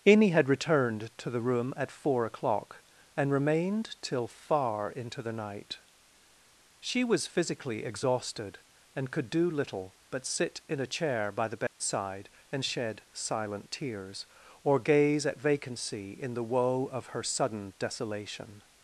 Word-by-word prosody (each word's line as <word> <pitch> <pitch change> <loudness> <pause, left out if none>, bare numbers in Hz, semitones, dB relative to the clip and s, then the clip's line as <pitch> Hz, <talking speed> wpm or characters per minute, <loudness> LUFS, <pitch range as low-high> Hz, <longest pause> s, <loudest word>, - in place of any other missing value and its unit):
Amy 210 +1 +12
had 155 -5 +6
returned 125 -6 +3
to - - -6
the 120 -1 -2
room 125 +2 +1
at 135 -2 -2
four 125 -6 +1
o'clock, 110 - -2 0.4
and 140 -1 +2
remained 160 +10 +2
till 125 -5 -1
far 115 -7 0
into 120 -4 -8
the 115 - -5
night; 105 -2 -7 1.0
she 250 - +1
was 240 - +3
physically 145 - -2
exhausted, 120 -3 -2 0.4
and 135 -2 -3
could 155 - -3
do 170 +2 +3
little 100 - -4 0.2
but - - -5
sit - - 0
in 155 -3 -1
a 130 - 0
chair 120 -9 0
by 110 +2 -1
the - - -9
bedside 95 0 -2 0.2
and 140 -2 -3
shed 125 -5 -1
silent 105 -2 -4
tears, 100 - -6 0.4
or 140 -2 +6
gaze 150 0 +6
at - - -1
vacancy 120 -8 -1
in 130 -4 -6
the 120 0 -2
woe 130 +2 +2
of 120 -5 -7
her - - -5
sudden 100 -3 -1
desolation. 105 0 -6
125 Hz, 150 wpm, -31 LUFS, 110-145 Hz, 1.0 s, Amy